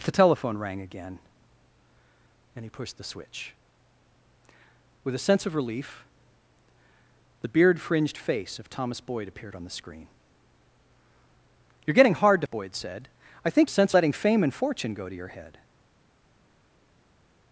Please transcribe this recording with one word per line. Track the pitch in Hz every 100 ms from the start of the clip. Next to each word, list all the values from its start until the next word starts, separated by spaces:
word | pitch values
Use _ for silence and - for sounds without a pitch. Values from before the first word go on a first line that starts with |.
The | -
telephone | - 185 147 123 104
rang | 104 95
again | 92 98 90 90 _ _ _ _ _ _ _ _ _ _ _ _ _
and | 123
he | 113
pushed | - 123 -
the |
switch | - 95 - - - _ _ _ _ _ _ _ _ _ _ _ _ _ _ _
with | 135
a | 123
sense | - 196
of | 196
relief. | 156 120 117 - - - _ _ _ _ _ _ _ _ _ _ _ _ _
The | 120
beard | 160 180 170
fringed | - 160 151 -
face | - 123 92 -
of | -
Thomas | - 123 120
Boyd | - 120 101
appeared | - 104
on | 95
the | 87
screen. | - 90 80 80 _ _ _ _ _ _ _ _ _ _ _ _ _ _ _ _ _
"You're | - 160
getting | 262
hard | 165 208 196
to," | 151
Boyd | 113 95
said. | - 92 92 - _ - -
"I | 170
think | 294 320
sense | - 196 185
letting | 160
fame | - 208 226
and | 151
fortune | - 277 - 117
go | 104 92
to | 92
your | 92
head." | 95 78 - _ _ _ _ _ _ _ _ _ _ _ _ _ _ _ _ _ _ _